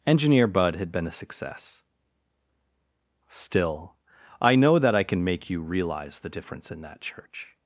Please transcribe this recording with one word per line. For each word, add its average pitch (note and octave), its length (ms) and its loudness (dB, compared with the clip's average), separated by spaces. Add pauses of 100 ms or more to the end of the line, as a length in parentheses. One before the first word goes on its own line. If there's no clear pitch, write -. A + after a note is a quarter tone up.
Engineer D3 420 4
Bud F2+ 280 2
had F2 160 -6
been E2+ 140 -4
a D#2+ 60 -6
success. - 720 -16 (1400)
Still, E2 680 -4 (460)
I A#2+ 140 6
know D3+ 240 6
that B2 160 4
I G2+ 80 4
can F#2 200 -2
make F2+ 260 -2
you F2 120 -4
realize D#2+ 580 -4
the E2+ 100 -12
difference D#2 420 -12
in D#2+ 100 -12
that D2+ 200 -16
church. - 540 -16 (100)